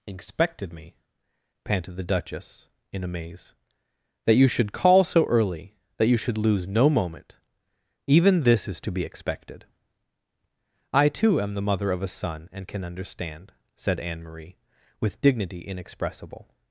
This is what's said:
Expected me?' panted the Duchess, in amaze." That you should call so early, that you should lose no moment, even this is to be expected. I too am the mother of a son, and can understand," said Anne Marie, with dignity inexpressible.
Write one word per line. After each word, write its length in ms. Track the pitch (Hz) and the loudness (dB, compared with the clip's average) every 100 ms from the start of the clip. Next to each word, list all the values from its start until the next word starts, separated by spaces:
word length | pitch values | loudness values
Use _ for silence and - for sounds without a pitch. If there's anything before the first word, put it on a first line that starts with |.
| - | -10
Expected 640 | 92 - - 170 - 92 | -12 -10 -2 -2 0 -10
me?' 220 | 82 76 _ _ _ _ _ _ _ | -10 -16 _ _ _ _ _ _ _
panted 320 | - 98 87 | -2 -2 -2
the 80 | 90 | -8
Duchess, 680 | 90 92 - 80 - - _ _ _ | -2 -2 -2 -12 -12 -20 _ _ _
in 120 | 98 | -8
amaze." 500 | 90 87 82 82 - _ _ _ _ _ _ _ | -6 -6 -10 -14 -20 _ _ _ _ _ _ _
That 80 | - | 2
you 140 | 117 135 | 6 6
should 260 | - 107 | 4 -2
call 300 | - 180 185 | 2 6 6
so 240 | 180 170 - | 6 2 4
early, 480 | 120 101 82 82 _ _ _ | 2 2 -4 -10 _ _ _
that 100 | 113 | 2
you 100 | 120 | 2
should 220 | - 110 | 0 0
lose 280 | 107 104 90 | 2 2 0
no 220 | 104 139 | 2 4
moment, 480 | 139 90 78 _ - _ _ _ _ _ _ - | 4 -2 -8 _ -20 _ _ _ _ _ _ 2
even 340 | 151 185 185 | 4 6 4
this 260 | 123 117 - | 4 4 0
is 140 | 90 | -8
to 100 | - | -6
be 120 | 90 | -4
expected. 640 | 85 - - 80 - 69 - _ _ _ _ _ _ _ _ _ _ _ _ | -6 -6 -8 -8 -10 -16 -18 _ _ _ _ _ _ _ _ _ _ _ _
I 160 | 139 147 | 2 2
too 320 | - 220 147 | 2 2 2
am 140 | 101 | 0
the 80 | 101 | -2
mother 300 | 101 95 101 | 0 0 0
of 100 | 92 | -2
a 60 | 95 | -4
son, 420 | - 90 78 82 | -4 -6 -6 -10
and 160 | 98 95 | -12 -8
can 160 | 101 | -8
understand," 680 | 90 87 95 - 85 78 95 _ _ | -8 -8 -12 -8 -10 -10 -18 _ _
said 240 | _ - 90 | _ -2 -2
Anne 240 | 87 82 | -4 -8
Marie, 340 | 82 80 80 - _ _ _ _ | -10 -14 -16 -20 _ _ _ _
with 220 | 107 - | -4 2
dignity 400 | 139 123 92 87 | 2 2 -4 -6
inexpressible. 920 | - 92 90 - 90 - 82 - - _ _ | -8 -10 -12 -6 -6 -6 -16 -16 -18 _ _